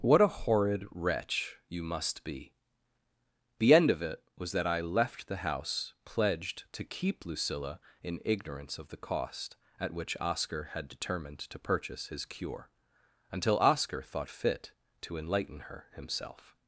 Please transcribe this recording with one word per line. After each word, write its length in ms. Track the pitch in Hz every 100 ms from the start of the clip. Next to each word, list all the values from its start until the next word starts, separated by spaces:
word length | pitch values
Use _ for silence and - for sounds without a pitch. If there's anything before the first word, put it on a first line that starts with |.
What 180 | 117 156
a 300 | 196 - -
horrid 380 | 107 101 101 101
wretch 680 | 90 85 73 - - - - _
you 140 | 87
must 400 | 82 82 - -
be! 300 | - 67 - _ _ _ _ _ _ _ _ _ _ _
The 160 | 113
end 160 | 160 156
of 100 | 82
it 220 | 80 - _
was 160 | - 87
that 140 | 92
I 160 | 87 85
left 460 | 85 98 123 - -
the 180 | 95
house 480 | 85 69 - - - _
pledged 580 | - - 104 82 87 - -
to 100 | -
keep 400 | - - 185 -
Lucilla 560 | 85 76 - 76 69 - - _
in 180 | 85 85
ignorance 540 | - 107 - 69 69 -
of 80 | 76
the 100 | -
cost 600 | - 80 64 - - - _ _
at 140 | 92
which 240 | 82 82 -
Oscar 500 | 85 82 - 78 76
had 140 | 85 73
determined 500 | - - 90 71 73
to 220 | - -
purchase 480 | - 90 - -
his 200 | - 76
cure, 440 | - - 82 60 - _ _ _ _ _ _
until 300 | 95 110 107
Oscar 420 | 120 151 - 69
thought 280 | - 78 71
fit 420 | - 120 - - _ _ _
to 160 | - 82
enlighten 500 | 78 101 - 71 -
her 200 | - - -
himself. 580 | - - - - - _